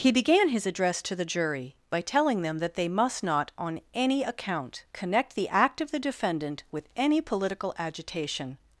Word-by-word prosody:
He 260 - +7
began 325 - +6
his 225 -7 0
address 180 -2 +1
to 190 - -3
the 180 -1 -2
jury 150 -6 -2 0.2
by 170 +1 +1
telling 275 - +3
them 160 -1 -2
that 170 +1 -2
they 175 0 0
must 225 +9 +1
not, 150 -5 +1
on 165 -2 -5
any 260 +2 +2
account, 180 - -5
connect 225 +7 0
the - - -1
act 260 +2 +4
of 310 -2 -3
the 300 - -1
defendant 160 - -2
with 150 -1 -8
any 295 +6 +4
political 195 - -3
agitation. 155 -4 -5
185 Hz, 185 wpm, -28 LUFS, 160-255 Hz, 0.2 s, He